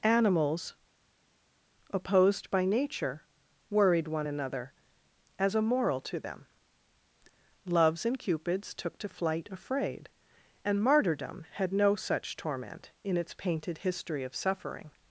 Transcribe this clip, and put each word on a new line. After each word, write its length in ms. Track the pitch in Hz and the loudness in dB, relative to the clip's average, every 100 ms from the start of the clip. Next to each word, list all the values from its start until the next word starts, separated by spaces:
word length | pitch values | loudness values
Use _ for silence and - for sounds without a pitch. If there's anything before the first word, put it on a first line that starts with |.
Animals, 680 | 220 233 220 175 147 165 - - _ _ _ _ _ _ _ _ _ _ _ | 4 4 4 4 2 0 -6 -16 _ _ _ _ _ _ _ _ _ _ _
opposed 600 | 190 - 190 185 196 - | -6 2 6 6 4 -2
by 120 | 190 | 0
nature, 580 | 185 220 285 - 139 151 _ _ _ _ _ | 2 2 0 -2 -4 -6 _ _ _ _ _
worried 380 | 208 196 170 156 | 4 4 4 0
one 220 | 156 147 | -4 -2
another, 480 | 147 135 135 127 _ _ _ _ _ _ - | -4 -4 -4 -8 _ _ _ _ _ _ -2
as 160 | 196 | 0
a 80 | 214 | 2
moral 400 | 220 254 214 135 | 2 2 2 0
to 180 | - 165 | -4 -6
them. 240 | 98 69 - _ _ _ _ _ _ _ - _ _ _ | -6 -12 -16 _ _ _ _ _ _ _ -20 _ _ _
Loves 400 | 180 170 160 165 | 0 4 4 4
and 140 | 233 247 | -4 -2
Cupids 560 | - 160 - 190 - | -2 -2 -2 -4 -6
took 240 | - 175 _ | -8 -10 _
to 100 | 202 | -12
flight 400 | - 165 160 - | -4 -2 -2 -6
afraid, 600 | 185 - 269 170 - - _ _ _ _ _ 202 | -14 -4 -2 -2 -6 -14 _ _ _ _ _ -2
and 160 | 202 | 0
Martyrdom 640 | 220 302 196 147 131 - - | 4 4 4 -2 -4 -10 -14
had 200 | - 190 | -4 -2
no 240 | 196 202 202 | 2 2 2
such 400 | - 156 - - | -2 -2 -2 -8
torment 540 | 160 131 107 92 - _ | -6 -6 -8 -14 -18 _
in 120 | 196 175 | -2 -2
its 160 | 170 | -4
painted 460 | - 185 160 180 160 | -6 -2 -2 -4 -4
history 440 | 185 175 - 147 | -4 -4 -6 -4
of 140 | 127 - | -4 -4
suffering. 540 | 190 190 139 131 151 _ _ | -4 -2 -8 -10 -14 _ _